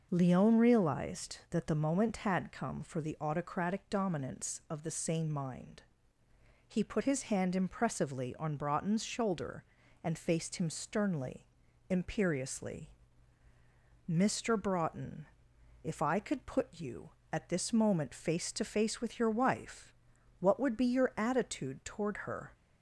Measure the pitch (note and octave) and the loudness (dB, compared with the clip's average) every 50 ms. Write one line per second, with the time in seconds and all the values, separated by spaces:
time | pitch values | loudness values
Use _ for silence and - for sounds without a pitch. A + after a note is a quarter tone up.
0 | _ _ F#3 F3 F3+ F3 F3 F3+ G3+ A3+ A#3 A3+ A#3 A#3+ B3 A3+ F#3 D3+ C3 C#3+ | _ _ 4 6 6 8 8 8 8 8 8 8 8 8 8 6 6 4 0 -2
1 | - - F3+ - - - - - - _ - E3 - - D#3+ D3+ D3+ D#3 E3 F#3 | -4 -6 -8 -10 -10 -12 -14 -16 -10 _ -4 -4 0 0 0 2 2 2 2 2
2 | A3+ A3+ - - - A3 F#3 D3+ - - - - - C3+ D3 D3 D3+ - - E3+ | 2 2 0 -2 -2 0 0 0 -2 -4 -10 -8 -8 -6 -6 -8 -10 -6 -6 -4
3 | C#3+ D#3 - - D3+ D3+ D#3 F3 E3+ - - F#3+ E3+ F3+ F#3 F#3+ _ _ - G3 | -4 -4 -6 -4 -2 -2 -2 -2 -4 -4 -4 -2 -2 -2 -2 -4 _ _ -2 -2
4 | F#3+ G3 E3+ C#3+ C3+ B2+ - - - - - - _ _ E3 D3 D#3 D#3+ - - | 0 0 -2 -2 -4 -6 -8 -8 -8 -10 -10 -10 _ _ -10 -8 -6 -6 -6 -4
5 | - - E3 E3 D#3+ D#3 D3+ C#3+ C#3 C3 B2 - - - - - - _ _ _ | -4 -2 -2 -2 -2 -2 -2 -4 -4 -6 -10 -12 -16 -18 -20 -20 -20 _ _ _
6 | _ _ _ _ _ _ - _ - - - _ _ _ - A3 G3+ - - A3 | _ _ _ _ _ _ -20 _ -20 -20 -20 _ _ _ -2 -2 -2 0 -2 0
7 | - C4+ C#4 C4+ - - G#3+ F#3 F#3 F#3 F3+ F#3 F#3 F3 - - A#3+ A3 - - | 0 2 0 0 0 0 0 2 2 2 2 0 0 -2 0 -2 -2 -2 0 -2
8 | F3 C#3 C#3 B2+ B2+ B2+ - - D#3 D#3 D3+ C3 D3+ C#3+ D3 D3+ - F#3+ G#3+ A3+ | -2 -2 -2 -6 -6 -6 -6 -6 -4 -4 -4 -2 -2 0 0 0 0 0 0 0
9 | - - - - A#3 G#3 F3 C#3 - - - - _ _ _ _ _ - - _ | -2 -4 -4 -2 0 0 0 -2 -4 -8 -8 -12 _ _ _ _ _ -20 -20 _
10 | - E3+ E3 - - - E3 E3 - - - - F3+ D#3+ - - - - - A3 | -4 -4 -4 -2 0 0 0 0 0 -6 -4 -2 -2 -2 -2 -6 -12 -4 -2 0
11 | G#3 G3+ F3 D3 B2+ - - - _ _ _ _ _ _ _ _ _ _ F#3 F#3 | 0 0 0 -2 -4 -6 -10 -12 _ _ _ _ _ _ _ _ _ _ 0 0
12 | F3+ - - - G3 F3 D3+ C3 C3 - - - - - A2 - D#3 - - _ | 0 -2 -2 0 2 2 2 0 -4 -6 -8 -8 -8 -10 -10 -10 -14 -16 -20 _
13 | - _ _ - - _ _ _ _ - - _ - - _ _ _ _ - _ | -20 _ _ -20 -20 _ _ _ _ -20 -20 _ -20 -20 _ _ _ _ -20 _
14 | _ - E3 E3 G3 G#3+ - - - - A3+ G#3 - G3+ F#3+ F3 D#3+ D3 - - | _ 0 2 4 4 4 2 0 0 0 0 2 2 0 2 2 0 0 -2 -6
15 | C3+ - - D#3 D3+ - - _ - _ _ _ - - - - - D#3+ D#3 - | -8 -8 -10 -12 -14 -16 -20 _ -20 _ _ _ -20 -20 -20 -10 -8 -8 -2 0
16 | E3 D3 D#3 G#3 - - D4+ C4 - - - C4 - - - - E3 B2+ G#2+ E2+ | 0 2 2 0 0 -2 -4 -4 -4 -2 0 0 -2 -2 -8 -10 -10 -8 -8 -10
17 | - - - _ _ - - D#3 - - E3+ F#3 - - - A3 A3 G#3+ G3 D#3+ | -14 -16 -20 _ _ -4 -4 -4 -2 -2 -4 -2 -2 2 2 4 4 4 4 2
18 | D3 D3 - - - - D#3+ E3+ - - - - A3 - - G#3 A3 G#3+ - - | 0 -4 -8 -6 -2 -2 -2 -2 -2 -6 -4 -4 -6 -2 0 0 0 0 0 -4
19 | A#3+ A3+ - - A#3 A3 G#3+ A3 B3+ A#3 C3+ A2 - - - - - - _ _ | -6 -8 -2 0 0 2 2 2 2 2 2 0 -6 -14 -16 -18 -20 -20 _ _
20 | _ - - _ _ - _ _ F3 F#3+ - - B3+ C#4+ A3 G#3+ B3+ B3 B3 C4 | _ -20 -20 _ _ -20 _ _ 4 4 4 4 2 0 2 2 0 2 4 4
21 | C4 - - - G#3+ A#3 C4 B3+ G3 - - - - C3 C3+ - _ - - - | 2 2 2 0 0 2 2 0 0 -2 -6 -8 -6 -8 -8 -10 _ -14 -6 -4
22 | G#3 G#3 G#3 - - - A2 - - - - _ _ _ _ _ | -4 -4 -4 -6 -8 -8 -8 -8 -10 -14 -18 _ _ _ _ _